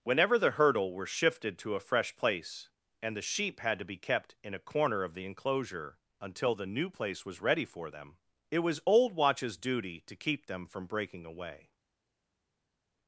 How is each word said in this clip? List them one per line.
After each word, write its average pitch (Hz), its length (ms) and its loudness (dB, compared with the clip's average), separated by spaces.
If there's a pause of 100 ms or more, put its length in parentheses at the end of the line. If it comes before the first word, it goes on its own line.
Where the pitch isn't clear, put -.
Whenever 180 360 4
the 165 120 4
hurdle 117 420 4
were 95 120 -6
shifted 117 540 0
to 107 160 -4
a 95 40 -2
fresh - 360 0
place - 540 -2 (340)
and 113 120 -4
the 101 60 -4
sheep - 380 -4
had 110 180 0
to 98 80 -6
be 95 120 -10
kept - 460 -2
in 98 120 -8
a 92 40 -10
corner 123 440 0
of 87 100 -4
the 92 120 -8
enclosure 98 760 -6 (200)
until 104 360 0
the 98 100 -6
new 120 240 -2
place 104 340 -4
was - 180 -10
ready 131 240 2
for 82 260 -10
them, 71 260 -16 (320)
it 160 100 0
was 170 260 0
old 226 280 6
Watch's 139 440 2
duty 98 500 -4
to 107 80 -14
keep 147 320 -4
them 92 200 -6
from 92 200 -10
breaking 95 380 -4
away. 82 460 -12 (1400)